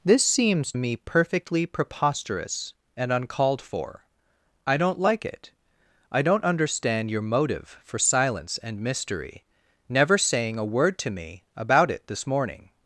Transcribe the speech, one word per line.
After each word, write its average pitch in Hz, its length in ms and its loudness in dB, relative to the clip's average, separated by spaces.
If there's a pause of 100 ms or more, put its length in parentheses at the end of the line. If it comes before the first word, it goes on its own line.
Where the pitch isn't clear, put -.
"This 226 220 6
seems 202 500 2
me 120 200 0
perfectly 170 680 0
preposterous - 1040 -4 (240)
and 123 160 -2
uncalled 131 480 0
for. - 460 -8 (600)
I 139 120 2
don't 180 200 0
like 208 280 0
it. - 240 -12 (600)
I 135 120 2
don't 180 240 2
understand 131 640 0
your 110 100 -2
motive 110 640 -2
for - 140 -8
silence 117 640 0
and 110 180 -8
mystery, 104 640 -6 (460)
never 143 260 6
saying 117 400 0
a 110 80 -2
word 135 360 0
to - 100 -4
me 87 340 -10 (100)
about 131 360 4
it - 180 -8
this - 180 -8
morning." 131 440 -4 (160)